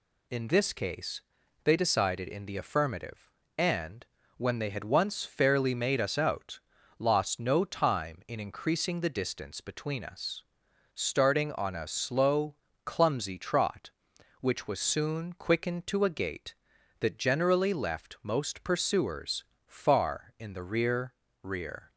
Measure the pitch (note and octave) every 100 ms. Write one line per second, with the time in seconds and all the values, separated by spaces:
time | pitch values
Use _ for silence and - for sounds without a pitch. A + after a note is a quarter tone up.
0 | _ _ _ A#2+ A2+ F3+ G3+ - F#2+ E2
1 | - - _ _ _ _ - E3 F3+ -
2 | F#2+ F#2 F#2 G2+ G2+ G2 - D3 D3 F2+
3 | E2+ - _ _ _ - F3 G2 D#2+ A2
4 | - _ _ _ B2 A#2+ G#2+ G2 G#2 C#3+
5 | G#3 - - - C3+ C#3 C3+ A#2+ B2 C3+
6 | G#2 - D3+ - - - _ _ _ _
7 | A2+ G2+ - - A#2 D3+ G3 - C#3 F#2+
8 | D#2+ E2 - A#2 G#2 - D#3 E3 - F3
9 | E3 A2+ F#2 - D2 - - - D3 C3+
10 | F2 - - - _ _ _ _ _ -
11 | - - C3+ C#3+ D3+ - G2 F2+ D#2+ -
12 | - B2 C3+ D3 D3+ - _ _ - -
13 | E3 C3+ G2 F#2 - C#3+ G2 - - _
14 | _ _ - _ B2+ B2 - G2 - D#3
15 | D3+ D#3+ E3+ F3 - E3+ F3+ F3 - G3
16 | G3 D3+ F2 D2+ - - _ _ _ _
17 | A2+ - C3 C#3+ F3 F#3 F#3+ F3+ F#2 D#2+
18 | - - G#2 A#2+ - - - F3+ - G3
19 | A2+ D2 - - - _ _ - - C3
20 | E2 C2+ - _ A2 F2+ F2+ A2+ A#2+ B2
21 | B2+ _ _ _ F#2+ F#2 D#2 - -